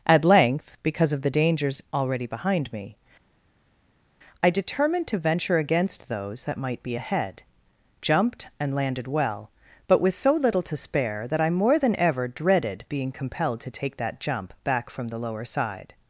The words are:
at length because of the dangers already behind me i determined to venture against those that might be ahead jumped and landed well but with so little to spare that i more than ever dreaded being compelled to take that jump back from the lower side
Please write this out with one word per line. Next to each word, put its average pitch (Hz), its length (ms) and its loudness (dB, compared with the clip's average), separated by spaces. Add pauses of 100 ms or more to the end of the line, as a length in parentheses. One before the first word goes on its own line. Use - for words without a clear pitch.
at 160 200 6
length 151 560 4
because 156 320 0
of 139 80 -4
the 139 80 0
dangers 147 520 2 (120)
already 131 320 -2
behind 147 480 -2
me 104 240 -10 (1400)
i 180 80 6
determined 302 580 0
to 202 100 -2
venture 165 400 2
against 165 500 0
those 104 380 -4
that - 120 -4
might 127 240 -6
be 120 140 -6
ahead 117 500 -4 (580)
jumped 196 460 0 (120)
and 139 160 -2
landed 131 320 -2
well 120 440 -4 (360)
but - 140 6
with 185 140 2
so 269 180 4
little 247 300 2
to - 140 -4
spare 113 500 -2
that 156 140 -2
i 160 80 2
more 202 300 2
than 254 180 2
ever 127 300 0
dreaded 131 600 0
being 135 240 -4
compelled 127 500 -4
to 127 100 -10
take - 260 -6
that - 220 -6
jump 110 340 -4 (100)
back 127 260 -2
from 120 200 -8
the 117 100 -6
lower 117 260 -6
side 107 480 -6 (160)